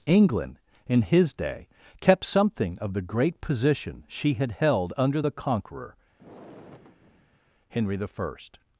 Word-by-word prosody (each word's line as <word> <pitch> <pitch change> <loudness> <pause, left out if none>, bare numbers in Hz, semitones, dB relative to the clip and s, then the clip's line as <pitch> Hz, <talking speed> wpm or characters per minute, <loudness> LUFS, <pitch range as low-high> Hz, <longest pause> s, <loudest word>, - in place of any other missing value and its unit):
England 175 - +4 0.3
in 125 -1 +4
his 170 +3 +4
day - - -7 0.3
kept 190 0 +6
something 195 - +1
of 105 -2 -6
the 100 -1 -3
great 120 - -1
position 145 -1 -1
she 145 -1 -1
had 135 -4 -3
held 120 - +1
under 140 +3 +1
the 150 -1 -1
Conqueror, 125 -8 -6 1.7
Henry 100 -4 -2
I. 105 -1 -6
135 Hz, 125 wpm, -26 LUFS, 105-155 Hz, 1.7 s, kept